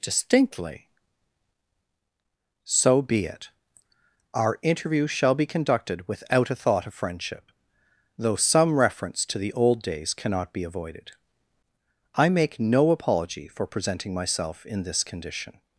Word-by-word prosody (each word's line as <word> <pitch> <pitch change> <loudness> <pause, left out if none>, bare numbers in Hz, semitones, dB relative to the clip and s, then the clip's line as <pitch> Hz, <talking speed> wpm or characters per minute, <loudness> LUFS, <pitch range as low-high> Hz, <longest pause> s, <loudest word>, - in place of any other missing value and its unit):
"Distinctly." 230 - +1 1.7
"So 130 +2 +5
be 115 -8 0
it. 80 - -12 0.8
Our 110 0 0
interview 160 -2 0
shall 130 -3 +2
be 150 - +1
conducted 135 - -2
without 125 +4 0
a 130 - -2
thought - - 0
of - - -13
friendship, 90 -1 -8 0.7
though 115 -2 0
some 160 - +5
reference 125 -7 +1
to - - -4
the 100 +1 -5
old 120 -2 +3
days 80 0 -4
cannot 95 -3 -4
be 95 -4 -6
avoided. 85 -1 -11 1.0
I 155 +4 +5
make 160 -7 +1
no 130 +8 +4
apology 85 - -2
for - - -6
presenting 95 - -5
myself 90 -3 -3
in 100 -4 -6
this 90 -2 0
condition. - - -10
115 Hz, 130 wpm, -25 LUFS, 90-145 Hz, 1.7 s, So